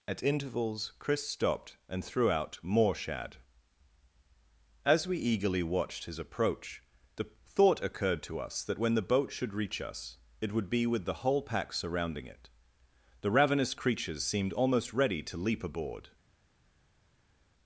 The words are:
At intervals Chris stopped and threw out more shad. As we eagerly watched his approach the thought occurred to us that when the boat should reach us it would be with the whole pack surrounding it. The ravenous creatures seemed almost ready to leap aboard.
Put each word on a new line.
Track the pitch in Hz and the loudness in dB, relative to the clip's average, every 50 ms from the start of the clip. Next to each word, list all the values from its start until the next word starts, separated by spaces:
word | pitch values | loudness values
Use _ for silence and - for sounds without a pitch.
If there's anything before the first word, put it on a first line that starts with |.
| _ | _
At | - 98 - - | -4 -6 0 0
intervals | 139 147 143 139 131 117 120 117 113 107 107 - - - | 0 0 0 -2 -2 -2 -2 -2 -2 -2 -4 -8 -10 -12
Chris | - - - 147 143 - | -8 -2 -2 -2 -2 -2
stopped | - - - 113 90 78 - - - - _ _ | -8 -2 0 2 2 2 0 -6 -14 -20 _ _
and | - 90 92 90 | -6 -6 -6 -6
threw | - - 127 120 104 | -2 0 2 4 4
out | 85 78 71 - - - | 4 2 0 -4 -8 -12
more | - 87 104 113 113 101 87 | -4 0 4 4 4 4 2
shad. | - - - 73 62 58 - - - - _ _ _ _ _ _ _ _ _ _ _ _ _ _ _ _ _ _ _ _ _ _ _ _ _ _ _ _ | -2 -4 -6 -6 -6 -6 -10 -12 -16 -20 _ _ _ _ _ _ _ _ _ _ _ _ _ _ _ _ _ _ _ _ _ _ _ _ _ _ _ _
As | 139 156 165 - | 4 6 6 4
we | 185 185 165 | -2 -2 0
eagerly | 104 120 113 101 95 98 92 92 | 2 2 2 2 2 2 2 2
watched | 87 82 87 92 82 - - - - | 0 2 2 0 0 -2 -6 -10 -10
his | - 80 78 | -8 -8 -8
approach | 80 - - - 113 101 80 - - - - - _ _ _ - - _ _ | -8 -8 -2 0 0 0 0 -2 -8 -14 -14 -16 _ _ _ -20 -20 _ _
the | - 107 - - _ - | -8 -8 -8 -8 _ -20
thought | - - - 196 190 160 - 101 | -6 4 6 6 6 6 4 -2
occurred | 90 - - 104 95 90 78 - | -4 -2 0 0 0 0 0 -4
to | - 82 76 | -6 -6 -6
us | 62 - - - - | -6 -6 -8 -8 -4
that | - 98 - | -4 -2 0
when | 113 113 113 | 0 2 2
the | 113 95 | 2 2
boat | - 123 135 143 - | 4 2 2 2 0
should | - - 131 110 98 | -4 -6 -6 -4 -2
reach | 104 107 92 - - | -4 -4 -4 -4 -6
us | 71 52 - - - - - - - - - - | -6 -8 -8 -10 -12 -14 -16 -18 -20 -20 -8 -6
it | 110 101 | -6 -2
would | 104 113 104 87 | 0 -2 0 0
be | 120 120 120 | 0 0 2
with | 117 117 110 87 | 2 0 0 0
the | 92 87 - | -2 -4 0
whole | - 131 139 143 139 | 0 2 2 2 0
pack | - 117 101 - - | 0 -2 -2 -2 -2
surrounding | - - - 87 82 87 85 85 76 71 64 | -6 -6 -4 -2 0 0 0 -2 -2 -6 -8
it. | 58 - - - - - - _ _ _ _ - _ _ _ _ _ - - | -12 -16 -18 -20 -20 -20 -20 _ _ _ _ -20 _ _ _ _ _ -16 -4
The | - 101 | -2 4
ravenous | 104 131 147 135 139 139 131 123 - | 6 6 6 6 6 2 2 0 -2
creatures | - - 131 117 - - - 80 73 - | 0 0 0 0 0 -2 -6 -4 -4 -4
seemed | - - 101 95 95 - | -2 0 0 0 0 2
almost | 104 127 131 131 120 107 - - | 2 2 4 2 2 0 0 0
ready | 120 139 120 92 78 | 0 2 2 0 -2
to | 76 - - | -4 -6 -6
leap | 85 90 110 113 - - | -2 0 0 0 0 -4
aboard. | 82 71 85 76 65 57 52 - - _ _ _ _ _ _ _ _ _ _ _ _ _ _ _ _ _ _ _ _ _ _ _ _ _ _ _ _ _ _ _ | -6 -4 -4 -4 -4 -6 -10 -12 -18 _ _ _ _ _ _ _ _ _ _ _ _ _ _ _ _ _ _ _ _ _ _ _ _ _ _ _ _ _ _ _